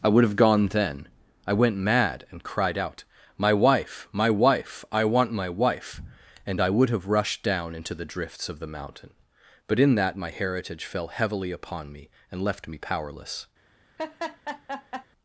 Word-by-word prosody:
"I 110 Hz, -, +5 dB
would 115 Hz, +3 st, +8 dB
have 105 Hz, -3 st, +2 dB
gone 105 Hz, -3 st, +6 dB
then. 95 Hz, -9 st, -1 dB, 0.4 s
I 100 Hz, -, 0 dB
went 115 Hz, -1 st, +4 dB
mad 100 Hz, -, +2 dB
and -, -, -15 dB
cried -, -, -1 dB
out, -, -, -5 dB, 0.3 s
'My 105 Hz, +2 st, +4 dB
wife! 125 Hz, +5 st, +3 dB
my 110 Hz, +2 st, +3 dB
wife! 105 Hz, -, +3 dB
I 110 Hz, 0 st, +2 dB
want 120 Hz, +2 st, +3 dB
my 100 Hz, -5 st, -3 dB
wife!' 90 Hz, -, -1 dB, 0.5 s
And 95 Hz, -2 st, -3 dB
I 90 Hz, -, +3 dB
would 125 Hz, +5 st, +5 dB
have 105 Hz, -5 st, -2 dB
rushed 105 Hz, 0 st, +1 dB
down 85 Hz, -4 st, -1 dB
into 80 Hz, 0 st, -7 dB
the -, -, -8 dB
drifts -, -, -7 dB
of 75 Hz, -, -10 dB
the 80 Hz, -1 st, -9 dB
mountain, 70 Hz, -2 st, -13 dB, 0.5 s
but -, -, +2 dB
in 135 Hz, -4 st, +7 dB
that 95 Hz, -1 st, +1 dB
my 85 Hz, -3 st, -6 dB
heritage 95 Hz, -1 st, -5 dB
fell 85 Hz, -1 st, -6 dB
heavily 100 Hz, -5 st, -2 dB
upon 85 Hz, -4 st, -9 dB
me 75 Hz, +1 st, -18 dB, 0.2 s
and 90 Hz, +2 st, -6 dB
left 100 Hz, -5 st, -3 dB
me 80 Hz, -2 st, -11 dB
powerless." 75 Hz, -6 st, -7 dB
100 Hz, 175 wpm, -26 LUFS, 85-110 Hz, 0.5 s, would